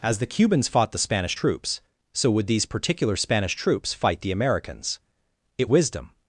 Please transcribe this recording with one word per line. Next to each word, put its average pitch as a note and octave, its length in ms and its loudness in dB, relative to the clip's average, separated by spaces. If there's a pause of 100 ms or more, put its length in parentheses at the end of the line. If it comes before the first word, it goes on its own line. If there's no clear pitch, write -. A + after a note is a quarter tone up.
As A2+ 140 0
the A#2+ 80 -2
Cubans G3 420 2
fought A2+ 260 2
the - 40 -6
Spanish F#2 380 -2
troops, - 480 -2 (320)
so - 180 0
would G#2+ 160 2
these A2 200 0
particular A2+ 500 -2
Spanish G2+ 400 -2
troops - 360 -2
fight - 280 -2
the G2 100 -4
Americans. F#2 720 -4 (580)
It B2 120 0
wisdom. A#2+ 420 2 (160)